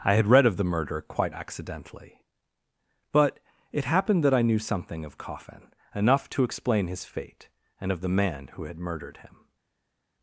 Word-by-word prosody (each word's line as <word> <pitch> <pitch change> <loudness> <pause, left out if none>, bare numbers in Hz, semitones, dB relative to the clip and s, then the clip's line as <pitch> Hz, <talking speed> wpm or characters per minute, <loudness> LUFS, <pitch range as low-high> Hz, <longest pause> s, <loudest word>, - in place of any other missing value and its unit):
I 100 - +4
had 110 -1 +4
read 130 +2 +9
of 105 - 0
the 100 - 0
murder 85 -4 -2
quite - - -2
accidentally; - - -11 0.9
but 150 -2 +4 0.3
it 145 - -2
happened 180 - +3
that 140 -2 +5
I 130 - +5
knew 115 -1 +3
something 90 -7 -5
of 75 - -16
Coffin - - -12 0.3
enough 125 +7 +3
to 130 - +1
explain 110 -5 0
his 90 +1 -7
fate - - -11 0.3
and 95 0 -2
of 90 - -5
the 90 - -3
man 90 -8 0
who - - -8
had 85 - -10
murdered 85 -3 -8
him. - - -24
100 Hz, 175 wpm, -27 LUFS, 90-130 Hz, 0.9 s, read